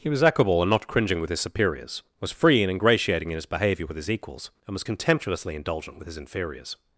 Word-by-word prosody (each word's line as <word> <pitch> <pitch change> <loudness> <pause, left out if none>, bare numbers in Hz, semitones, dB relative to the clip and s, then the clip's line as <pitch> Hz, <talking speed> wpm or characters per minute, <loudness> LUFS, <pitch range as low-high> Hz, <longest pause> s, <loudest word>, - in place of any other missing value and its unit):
He 155 - -3
was 145 +1 0
equable 135 - +5
and 90 - +1
not 110 0 +2
cringing 100 -7 0
with 80 - -5
his - - -2
superiors, - - -2 0.2
was - - -5
free 145 -10 +5
and 95 - 0
ingratiating 95 -5 +3
in 80 - -5
his 80 0 -7
behavior 95 -1 -1
with 80 0 -11
his 80 +6 -8
equals, 110 -1 -6 0.2
and - - -10
was 95 - -5
contemptuously 130 - -1
indulgent 80 +1 -7
with - - -16
his 80 -1 -11
inferiors. 75 - -8
95 Hz, 225 wpm, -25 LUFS, 80-115 Hz, 0.2 s, equable